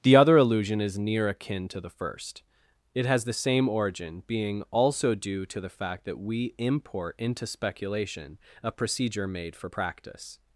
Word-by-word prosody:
The 130 Hz, +1 st, +10 dB
other 150 Hz, +4 st, +11 dB
illusion 110 Hz, -5 st, +4 dB
is 100 Hz, -1 st, -2 dB
near 105 Hz, +1 st, +1 dB
akin 95 Hz, -1 st, -6 dB
to 100 Hz, -, -8 dB
the 85 Hz, -2 st, -11 dB
first. -, -, -8 dB, 0.5 s
It 130 Hz, -, +1 dB
has 130 Hz, -2 st, +3 dB
the 120 Hz, 0 st, -3 dB
same 130 Hz, +3 st, +3 dB
origin, 90 Hz, -5 st, -3 dB
being 105 Hz, -2 st, -3 dB
also 125 Hz, 0 st, +4 dB
due 95 Hz, -1 st, -5 dB
to 100 Hz, -, -8 dB
the 95 Hz, -, -8 dB
fact 90 Hz, 0 st, -7 dB
that -, -, -7 dB
we 115 Hz, +4 st, -4 dB
import 120 Hz, -, -3 dB
into 115 Hz, 0 st, -3 dB
speculation 100 Hz, -7 st, -5 dB, 0.2 s
a -, -, -2 dB
procedure 105 Hz, -6 st, -1 dB
made 85 Hz, -3 st, -7 dB
for -, -, -10 dB
practice. -, -, -7 dB
105 Hz, 170 wpm, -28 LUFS, 95-120 Hz, 0.5 s, other